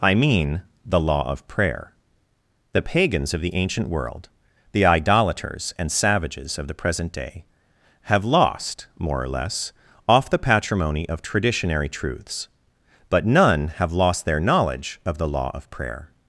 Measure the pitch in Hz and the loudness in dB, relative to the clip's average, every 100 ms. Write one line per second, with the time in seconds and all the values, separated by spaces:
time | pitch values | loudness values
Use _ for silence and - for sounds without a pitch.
0 | 98 101 147 104 73 85 - _ - 90 | 4 4 4 4 2 -2 -6 _ 0 2
1 | 78 73 65 69 - - 95 60 - _ | 2 0 -2 -6 -6 -2 -2 -2 -12 _
2 | _ _ _ _ _ _ _ 95 - 165 | _ _ _ _ _ _ _ -2 0 0
3 | 185 87 71 85 87 90 92 - 98 80 | 0 0 -2 -2 -2 -2 -2 -2 -4 -4
4 | 60 - - _ _ _ _ 104 95 82 | -4 -10 -18 _ _ _ _ 4 6 6
5 | 80 107 101 80 - - - - 80 - | 4 4 2 -2 -8 -10 -10 -6 -4 0
6 | 104 101 78 - 69 - 71 - 85 82 | 2 2 -2 -10 -10 -10 -8 -4 -4 -2
7 | 85 - 64 - _ _ _ _ _ _ | -4 -6 -10 -12 _ _ _ _ _ _
8 | - 104 107 160 120 - - - - - | 0 0 2 2 2 0 -10 -12 -18 -8
9 | 82 67 64 65 76 - - _ _ _ | -4 -4 -4 -4 -6 -6 -10 _ _ _
10 | - 123 - 175 131 107 - 101 78 76 | 4 4 4 -2 2 2 2 -2 0 -2
11 | 82 80 - 107 117 113 92 76 69 - | -4 -8 -2 0 0 0 -2 0 -2 -4
12 | 71 60 - - - _ _ _ _ _ | -8 -8 -10 -12 -12 _ _ _ _ _
13 | _ 90 98 151 165 78 76 - 87 87 | _ 0 4 6 6 4 -2 -2 -2 4
14 | 90 87 - 76 92 180 92 64 - - | 2 2 0 0 2 2 2 -2 -10 -8
15 | 92 78 78 71 65 - - - 62 60 | -6 -4 -2 -2 -4 -8 -14 -10 -10 -10
16 | 78 _ | -14 _